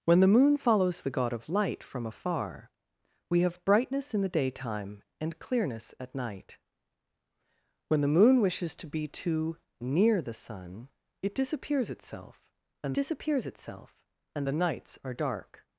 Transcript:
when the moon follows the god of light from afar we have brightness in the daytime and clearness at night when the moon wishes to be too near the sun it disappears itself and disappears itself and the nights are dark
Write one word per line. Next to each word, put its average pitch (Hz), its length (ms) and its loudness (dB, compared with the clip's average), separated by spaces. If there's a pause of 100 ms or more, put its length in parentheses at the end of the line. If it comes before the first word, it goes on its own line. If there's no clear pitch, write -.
when 170 140 6
the 190 80 8
moon 269 300 6
follows 190 440 2
the 139 100 -4
god 127 200 0
of 117 160 -8
light 175 360 -2
from 120 220 -6
afar 113 680 -6 (580)
we 175 120 4
have 175 240 -2
brightness 254 480 2
in 208 80 0
the 196 80 0
daytime 110 760 -4 (160)
and 156 180 -4
clearness 180 640 -4
at 127 160 -12
night 110 420 -6 (1300)
when 147 140 2
the 143 60 2
moon 226 340 6
wishes 180 340 -2
to - 120 -12
be 151 200 -4
too 160 520 -4 (220)
near 175 420 2
the 120 120 -8
sun 98 540 -12 (340)
it 202 140 -4
disappears 262 540 -2
itself - 600 -12 (320)
and 135 140 -4
disappears 277 520 -2
itself - 580 -14 (300)
and 143 140 -2
the 139 60 0
nights 156 520 -2
are 127 100 -6
dark 123 520 -6 (140)